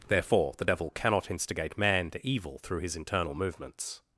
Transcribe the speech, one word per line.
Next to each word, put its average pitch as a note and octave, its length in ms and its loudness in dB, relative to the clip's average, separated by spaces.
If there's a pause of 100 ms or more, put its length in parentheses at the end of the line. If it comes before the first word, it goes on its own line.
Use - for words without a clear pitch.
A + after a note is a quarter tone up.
Therefore F2 500 4
the F2+ 80 -2
devil F2 280 0
cannot G#2 400 2
instigate E2+ 460 -4
man F#2+ 340 2
to - 160 -8
evil F2 320 -2
through F2 200 -4
his E2 160 -4
internal D#2+ 400 -2
movements. D#2+ 640 -6 (160)